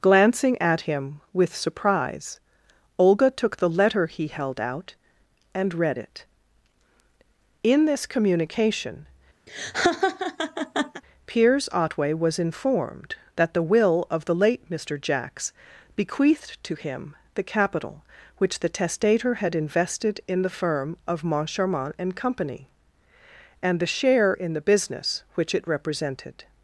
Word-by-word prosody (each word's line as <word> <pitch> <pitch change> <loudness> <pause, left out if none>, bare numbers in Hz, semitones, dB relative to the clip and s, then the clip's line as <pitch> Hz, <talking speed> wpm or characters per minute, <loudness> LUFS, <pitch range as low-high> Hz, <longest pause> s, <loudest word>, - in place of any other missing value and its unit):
Glancing 215 +7 +6
at 165 -1 +3
him 145 -1 -5
with 185 -4 +2
surprise, 195 +5 -1 0.6
Olga 195 +8 +7
took 240 -4 -2
the 180 - +2
letter 195 +1 +3
he 160 -1 -6
held 135 -4 -6
out, 140 +10 -6 0.6
and 190 -1 -2
read 155 -7 0
it. - - -13 1.4
In 265 +8 +6
this 290 -3 +1
communication, 210 - 0 2.2
Piers 245 +4 +4
Otway 155 -3 0
was 160 0 0
informed 250 - -2 0.2
that 165 0 +2
the 170 - +1
will 175 -2 +4
of 165 -1 -2
the 170 - +1
late 210 +6 +2
Mister 155 -3 -6
Jacks 140 - -3 0.4
bequeathed 295 - +1
to - - -5
him - - -9 0.2
the - - -2
capital 175 -7 -2 0.3
which 190 -1 0
the 170 - -1
testator 220 +8 +1
had 180 -6 -2
invested 170 - -1
in 185 0 0
the 185 - 0
firm 165 -4 -3
of 170 -1 -3
Moncharmont 155 -1 -2
and 185 0 -5
Company, 250 -1 -4 1.0
and 180 -1 +1
the 175 - 0
share 245 - +4
in 175 -3 -4
the 155 - -4
business 205 +4 +1
which 165 -2 -1
it - - -2
represented. 150 -3 -5
180 Hz, 125 wpm, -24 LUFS, 160-215 Hz, 2.2 s, Olga